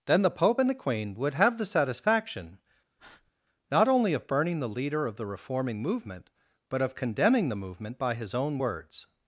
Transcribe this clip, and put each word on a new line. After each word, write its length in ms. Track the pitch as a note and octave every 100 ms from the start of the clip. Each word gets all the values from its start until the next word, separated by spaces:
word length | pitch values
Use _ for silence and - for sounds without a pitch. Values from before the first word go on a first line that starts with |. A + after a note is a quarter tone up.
| -
Then 160 | F3
the 80 | F#3+
pope 300 | - F#3 A#3+
and 100 | B3+
the 100 | C4
queen 360 | - A2 G#2
would 200 | G2 C#3
have 240 | C3+ G#3+ A3+
the 60 |
satisfaction, 960 | G3+ E3 C3+ A#2+ G#3 A3 A3 - E2 F#2+ _ _ _ _ - - _ _ _ _ _
not 180 | D3 A#3
only 260 | C4 G#3+
of 140 | C#3+ -
burning 320 | C#3 E3+ E3+
the 80 | A#2+
leader 380 | G#2 C#3 D3+ C3
of 100 | G#2+
the 100 | G#2
reforming 560 | G2 - C3 C3 G#2+
movement, 480 | C3+ A#3+ G2 F#2 - _ _ _ _
but 120 | C3+
of 140 | C3 -
condemning 520 | B2 G#2+ F#3 C4 D#3
the 80 | G#2
movement 420 | F#2+ F2+ G#2+ C3+
by 160 | B2+
his 200 | A#2 G#2+
own 260 | B2 D3 C#3+
words. 500 | B2+ E2+ - - - _